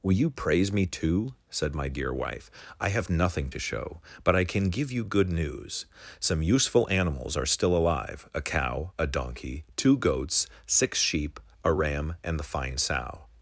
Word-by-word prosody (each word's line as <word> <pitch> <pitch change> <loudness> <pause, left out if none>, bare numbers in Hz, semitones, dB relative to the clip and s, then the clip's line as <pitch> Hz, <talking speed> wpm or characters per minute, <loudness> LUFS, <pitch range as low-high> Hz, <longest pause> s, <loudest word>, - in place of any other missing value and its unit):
"Will 95 0 +3
you 145 - +3
praise 100 - +1
me, 100 -2 +2
too?" 95 +9 -1
said 75 0 -2
my 70 -2 -3
dear 65 -1 -4
wife. 65 - -6 0.3
"I 100 - +1
have 100 - -1
nothing 85 -5 +1
to - - -9
show, 80 - -5 0.2
but 90 - +5
I 90 -1 +4
can 95 +2 0
give 135 +9 -2
you 120 -2 -2
good 100 -3 +2
news. 80 -3 -4 0.3
Some 80 - +1
useful 120 +3 +4
animals 85 -9 0
are - - 0
still 90 - +3
alive; 85 -4 0
a - - -3
cow, 65 +9 -2
a 80 - +1
donkey, 65 +2 -6
two 135 +1 +5
goats, - - +2 0.2
six - - +4
sheep, 75 -1 +1 0.2
a - - +4
ram 75 +2 -1
and 85 -2 -3
the 75 - -6
fine 65 -3 -5
sow. - - -1
85 Hz, 185 wpm, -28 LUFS, 75-95 Hz, 0.3 s, but